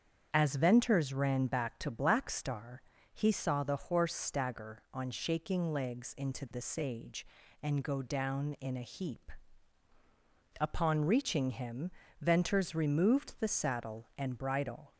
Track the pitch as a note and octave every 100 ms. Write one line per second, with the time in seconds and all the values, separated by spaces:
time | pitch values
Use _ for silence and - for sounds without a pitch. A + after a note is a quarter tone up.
0 | _ _ _ D#3 D3+ C#3 E3 A#3 A#3 G3
1 | C#3 C3+ C#3 C3+ B2+ B2+ A#2 _ D3 A#2
2 | D3 E3+ - - - A2 A#2 B2+ - _
3 | _ - G#3+ G#3 - C#3+ C#3 C#3+ - F3
4 | E3+ - - C#3 B2+ A#2 A2 A2 _ C3+
5 | C3 A#2+ - E3 - F#3 E3+ D3+ B2+ B2
6 | A#2+ - C3+ B2+ C3+ B2 - - C#3+ A#2
7 | A#2+ - - - - - D3+ C#3+ C3+ C#3
8 | B2+ C#3 C3+ C#3 D3 D3 C3+ B2+ A#2+ -
9 | F3+ - - - - - _ _ _ -
10 | _ _ _ _ _ - D3+ - D#3+ D#3
11 | D3+ B3 - D#3 C3 A2+ B2 A#2 F3+ -
12 | - - D3 E3+ F3 G3 F3+ D#3+ D3+ D3
13 | F#3+ C#4 - - A3 - D3 A#2+ A2+ A2
14 | A#2 - C3+ A#2+ C3+ C#3 B2+ - -